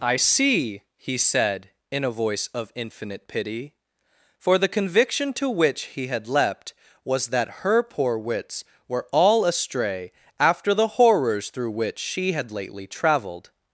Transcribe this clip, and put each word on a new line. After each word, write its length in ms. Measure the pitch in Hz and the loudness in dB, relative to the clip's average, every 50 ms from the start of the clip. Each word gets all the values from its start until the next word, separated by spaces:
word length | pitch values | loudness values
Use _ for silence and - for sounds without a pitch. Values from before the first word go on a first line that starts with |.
| 131 | 0
"I 140 | 120 127 | 0 0
see!" 640 | 123 - - - - 269 277 262 180 135 110 98 98 _ _ _ | 2 2 2 2 2 2 2 2 2 0 -2 -6 -10 _ _ _
he 220 | _ - - 131 120 | _ -8 -6 -4 -2
said 540 | - - - 131 113 104 98 95 95 - _ _ _ _ | -2 0 2 2 2 2 0 -4 -8 -16 _ _ _ _
in 120 | 139 139 139 | -4 -2 -2
a 60 | 127 | -2
voice 380 | 113 113 113 107 104 98 - - - | -2 0 0 0 0 -2 -6 -6 -6
of 180 | 120 113 - _ | -8 -8 -6 _
infinite 540 | 123 117 113 - - 110 104 98 95 _ - | -10 -10 -10 -10 -12 -10 -10 -10 -12 _ -6
pity; 460 | - 117 101 104 110 113 135 147 _ _ _ _ _ _ _ _ _ _ _ _ _ _ | -4 -2 -2 -2 -4 -6 -10 -12 _ _ _ _ _ _ _ _ _ _ _ _ _ _
for 200 | - 180 185 185 | 2 2 4 4
the 100 | 185 185 | 2 0
conviction 680 | - 208 196 185 170 208 247 - - - 285 277 254 | 0 -2 -2 2 2 2 2 2 0 -4 -4 -4 -4
to 160 | - 277 269 | -4 -4 -2
which 320 | 226 170 160 143 127 - - | 2 4 2 2 2 -2 -12
he 220 | - - 139 127 | -10 -8 -8 -6
had 200 | 127 135 113 107 | -4 -4 -6 -4
leapt 460 | 110 131 143 131 104 95 _ _ - _ _ _ _ _ _ _ | 0 2 2 2 2 0 _ _ -20 _ _ _ _ _ _ _
was 240 | 127 131 131 - - | -2 -2 -2 -2 -2
that 320 | 123 123 113 - - - | 0 -2 -2 -2 -6 -4
her 200 | - 190 220 233 | 0 2 2 2
poor 340 | 233 - - - 135 123 117 110 | 0 -2 -2 0 0 0 0 -2
wits 460 | 107 117 117 101 - - - - - _ _ _ _ - | -2 -2 -4 -4 -4 -8 -14 -14 -14 _ _ _ _ -4
were 180 | 123 123 - - | -4 -4 -4 0
all 320 | - 151 175 202 226 226 202 | 2 4 6 6 6 4 2
astray 680 | 175 170 - - - - 131 117 104 95 92 92 90 _ _ _ _ _ _ | 0 0 -2 -6 -4 -2 -2 -2 -2 -2 -6 -8 -12 _ _ _ _ _ _
after 340 | 143 160 175 - - 202 202 | 4 4 4 2 0 0 2
the 140 | 196 220 214 | 2 2 0
horrors 640 | - - 247 233 220 165 131 117 107 104 - - | 4 4 6 6 6 4 2 0 0 0 -4 -6
through 220 | _ 131 123 113 | _ -6 -4 -4
which 260 | 104 113 113 104 - - | -2 -2 -2 -2 -2 -6
she 340 | - - - 180 185 185 | -10 -6 -4 -2 -2 -2
had 180 | 175 151 123 113 | -2 -2 -4 -4
lately 360 | 104 104 98 - - 101 98 | -6 -6 -6 -6 -10 -12 -12
travelled. 640 | - - - - 160 151 135 104 92 87 87 - - _ _ _ _ | -12 -8 0 2 2 2 2 0 -6 -10 -12 -14 -20 _ _ _ _